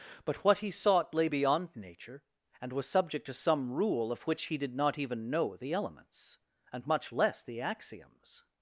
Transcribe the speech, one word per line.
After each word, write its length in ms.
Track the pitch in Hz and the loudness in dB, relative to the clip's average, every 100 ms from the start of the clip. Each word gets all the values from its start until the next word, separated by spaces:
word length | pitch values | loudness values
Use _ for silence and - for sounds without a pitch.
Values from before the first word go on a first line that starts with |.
| - - | -18 -8
But 180 | - 143 | -6 2
what 160 | 196 196 | 4 4
he 120 | 208 | 2
sought 420 | - 208 185 - | 2 6 4 4
lay 140 | 160 165 | 0 2
beyond 500 | 143 135 156 180 117 | 4 4 2 0 -10
nature 480 | 95 85 - 135 _ _ _ _ | -12 -14 -16 -16 _ _ _ _
and 120 | 127 | -4
was 140 | 131 - | -2 2
subject 400 | 185 170 151 - | 2 2 -4 -2
to 80 | |
some 380 | 127 - 151 127 | 0 4 2 0
rule 400 | 135 214 131 113 | 0 2 2 0
of 120 | 120 | -2
which 220 | - 160 - | -2 -2 -2
he 120 | 151 | -2
did 160 | 135 | -2
not 240 | 123 147 151 | 0 0 0
even 320 | 135 117 113 | -4 -4 -2
know 260 | 156 127 92 | 0 0 -4
the 180 | 135 | -4
elements, 640 | 180 156 76 - - - - _ _ _ | -4 -4 -10 -14 -10 -10 -10 _ _ _
and 140 | 127 139 | -10 -2
much 260 | 156 - | -2 0
less 320 | 120 196 - | 2 2 2
the 180 | - 117 | -8 -6
axioms. 840 | 143 220 - 95 71 _ - - _ _ | -6 -6 -10 -12 -18 _ -20 -20 _ _